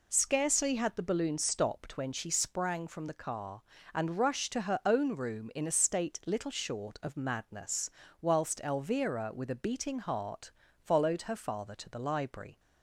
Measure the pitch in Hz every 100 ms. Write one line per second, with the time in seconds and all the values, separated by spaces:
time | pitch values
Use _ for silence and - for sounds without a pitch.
0 | _ - - 269 285 - 277 240 226 -
1 | 180 175 165 151 - - 131 - - -
2 | 131 131 165 - - - 180 170 165 -
3 | 156 151 - 113 98 104 _ - - 156
4 | 165 175 262 269 - 247 190 196 196 240
5 | 285 160 247 220 220 - 156 - - 190
6 | 170 - - 220 285 - - 113 104 -
7 | 143 139 135 117 - 107 - - - -
8 | - _ 165 160 160 - 147 139 143 262
9 | 247 120 110 120 127 123 208 254 - 269
10 | 196 117 101 - - _ _ _ - 160
11 | 156 170 - 226 - 104 104 104 - 120
12 | 131 151 139 - 104 147 _ _